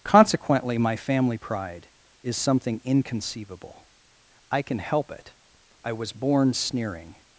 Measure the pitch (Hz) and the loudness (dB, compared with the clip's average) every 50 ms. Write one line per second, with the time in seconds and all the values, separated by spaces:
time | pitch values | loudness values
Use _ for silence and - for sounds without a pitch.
0 | _ - - 208 220 - - - - - 143 127 127 123 120 117 117 113 113 110 | _ 8 8 8 8 8 4 -4 0 0 0 0 2 0 0 2 2 2 0 -2
1 | - - 135 131 131 123 117 110 - - 113 98 95 90 85 87 82 - _ _ | -2 -2 0 2 2 2 0 -4 -6 -6 -6 -6 -6 -8 -10 -14 -18 -20 _ _
2 | _ _ _ _ - 123 113 - - 139 131 127 - 123 113 113 - 127 135 139 | _ _ _ _ -8 -6 -6 -2 0 2 2 2 0 -2 -6 -6 -2 0 0 0
3 | 127 - 123 107 - - - 113 104 98 92 87 - 87 - - - _ _ _ | 0 0 -6 -8 -8 -8 -10 -12 -14 -14 -14 -16 -16 -18 -18 -20 -20 _ _ _
4 | _ _ _ _ _ _ _ _ _ _ 131 139 143 - 135 104 - - 156 151 | _ _ _ _ _ _ _ _ _ _ -4 -4 -2 -4 -6 -6 -4 -2 -2 -2
5 | 143 - - - - - - _ _ _ _ _ _ _ _ _ - 117 113 110 | -2 -4 -14 -16 -18 -20 -20 _ _ _ _ _ _ _ _ _ -10 -8 -8 -6
6 | 113 104 - 110 123 139 143 139 135 131 120 - - - - 123 113 107 90 82 | -8 -10 -8 -4 -2 0 2 4 4 2 2 0 -4 -4 -4 -4 -4 -6 -8 -10
7 | 82 82 - - _ _ _ | -14 -18 -20 -20 _ _ _